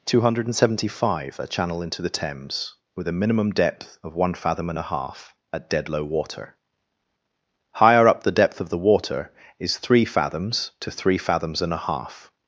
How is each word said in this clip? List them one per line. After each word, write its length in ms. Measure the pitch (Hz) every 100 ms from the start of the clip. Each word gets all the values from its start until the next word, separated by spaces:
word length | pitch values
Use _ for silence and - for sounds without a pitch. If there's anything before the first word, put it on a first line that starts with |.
Two 160 | - 123
hundred 320 | 117 117 117
seventy 540 | 117 117 110 107 - 113
five 320 | 82 69 -
a 80 | 67
channel 340 | - 87 85
into 200 | 85 -
the 80 | 87
Thames 640 | - 78 69 69 - - _ _
with 120 | - 85
a 60 |
minimum 380 | 87 107 113 104
depth 460 | 92 85 - - _
of 120 | 82
one 180 | 80 90
fathom 360 | 87 82 82 85
and 100 | 80
a 60 |
half 520 | 82 78 67 - - _ _
at 160 | 80 -
dead 180 | 80 73
low 160 | 76
water; 520 | 76 78 - - - _ _ _ _ _ _ _ _ _ _ _ _
higher 340 | - 110 117 113
up 160 | -
the 80 | -
depth 280 | 90 98 -
of 100 | 85
the 80 | 85
water 540 | 95 101 - 67 - _ - _
is 180 | 92 -
three 280 | - 123
fathoms 680 | 110 - 73 78 101 120 - _
to 100 | -
three 280 | - 95 92
fathoms 440 | - 82 82 78
and 120 | 87
a 40 | 80
half. 540 | - 76 60 - - _